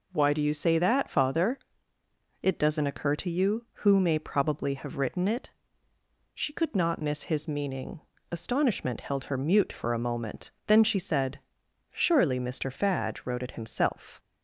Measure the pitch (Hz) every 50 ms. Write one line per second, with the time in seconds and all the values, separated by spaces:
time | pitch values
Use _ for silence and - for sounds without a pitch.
0 | _ _ - - 143 147 147 151 147 147 151 - - 170 165 160 170 190 247 277
1 | - - - 156 135 131 139 160 175 220 277 _ _ _ _ _ _ _ _ _
2 | _ _ _ _ _ _ _ _ - 190 175 - 151 151 151 160 147 143 - -
3 | - 147 147 - - 180 165 175 185 196 214 233 - _ _ - - 202 202 196
4 | 185 175 156 156 - - - 143 143 160 147 - - 143 139 135 - 139 - 139
5 | 139 123 - 180 180 196 226 254 - - _ _ _ _ _ _ _ _ _ _
6 | _ _ _ _ _ _ _ - - - - - 330 311 - 190 170 165 - -
7 | 151 151 143 - - - 165 147 - - 147 147 143 139 131 135 127 - - 151
8 | _ _ _ _ _ _ 170 - - - 240 147 302 254 - - - 131 120 -
9 | - - 139 135 - - 139 127 135 156 185 214 - - - - - 117 120 117
10 | 117 120 120 117 117 110 - - - - _ _ _ - 214 220 220 - - 190
11 | - - 170 139 135 135 135 - _ _ _ _ _ _ _ _ _ _ _ -
12 | - - 339 285 190 139 127 127 127 123 123 - - 131 - - 196 202 180 131
13 | 107 104 - - - 131 123 127 127 123 - - 113 - - - 180 113 - -
14 | - - - - _ _ _ _